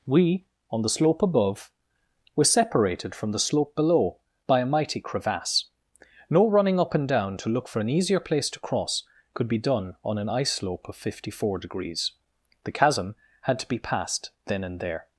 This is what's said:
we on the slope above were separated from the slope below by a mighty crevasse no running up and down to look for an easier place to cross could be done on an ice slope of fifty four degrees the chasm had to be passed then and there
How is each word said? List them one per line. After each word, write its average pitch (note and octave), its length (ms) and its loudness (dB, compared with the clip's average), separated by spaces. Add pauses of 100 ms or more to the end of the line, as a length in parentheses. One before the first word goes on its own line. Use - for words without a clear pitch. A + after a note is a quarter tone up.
we E3+ 400 4 (260)
on A2+ 100 -2
the G#2+ 80 0
slope D#3+ 320 2
above A#2 480 2 (680)
were A3 100 4
separated A2 680 2
from G#2+ 180 -6
the G#2 80 -2
slope - 360 0
below D3+ 440 2 (280)
by B2+ 140 4
a B2 40 -2
mighty C#3+ 340 0
crevasse - 680 -4 (640)
no F#3 180 4
running G3 320 4
up E3+ 160 0
and D3 120 0
down G2 300 0
to - 120 -4
look A2+ 180 -2
for - 120 -4
an G#2+ 100 -2
easier F3 300 0
place - 320 -2
to - 80 -14
cross - 440 -4 (300)
could A#2+ 140 -2
be A2+ 100 0
done A2 460 -2
on G#2+ 140 -4
an G#2 120 -4
ice B2+ 220 -2
slope F#2 340 -6
of - 100 -14
fifty - 360 -8
four G2 280 -4
degrees E2+ 540 -6 (500)
the G#2+ 80 -6
chasm G#2 440 0 (260)
had - 180 -2
to - 80 -10
be A#2+ 120 -4
passed - 520 -6 (160)
then F#2+ 180 -2
and F2+ 160 -8
there E2+ 260 -6 (120)